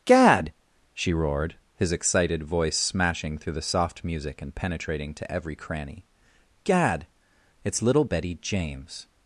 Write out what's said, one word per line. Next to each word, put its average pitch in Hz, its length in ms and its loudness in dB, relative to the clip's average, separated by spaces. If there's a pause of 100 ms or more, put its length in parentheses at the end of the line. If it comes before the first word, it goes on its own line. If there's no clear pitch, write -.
"Gad!" 175 480 6 (400)
she - 200 0
roared, 78 420 0 (200)
his 87 180 0
excited 85 500 0
voice 80 340 0
smashing 85 640 -2
through 85 140 -6
the 78 80 -4
soft - 440 -2
music 73 360 -6
and 71 140 -10
penetrating 78 600 -6
to - 160 -12
every 80 240 -6
cranny. 76 500 -10 (600)
"Gad! 139 420 2 (580)
It's - 180 -2
little 131 220 4
Betty 87 320 -2
James!" 76 720 -6 (180)